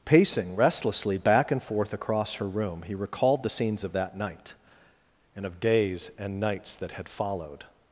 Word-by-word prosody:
Pacing 155 - +6
restlessly 100 +1 +2
back 105 +10 +5
and 135 -3 +1
forth 105 -2 -3
across 110 -1 -2
her 100 - -4
room, 95 -4 -4
he 100 +4 -7
recalled 130 +7 +1
the - - 0
scenes 110 -4 -1
of 95 - -6
that 95 0 -3
night, 100 -4 -8 0.8
and 100 0 -7
of 90 -2 -10
days 105 -5 +2
and 100 -1 -6
nights 105 -3 -2
that - - -9
had - - -11
followed. 90 -9 -6
100 Hz, 175 wpm, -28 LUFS, 95-110 Hz, 0.8 s, Pacing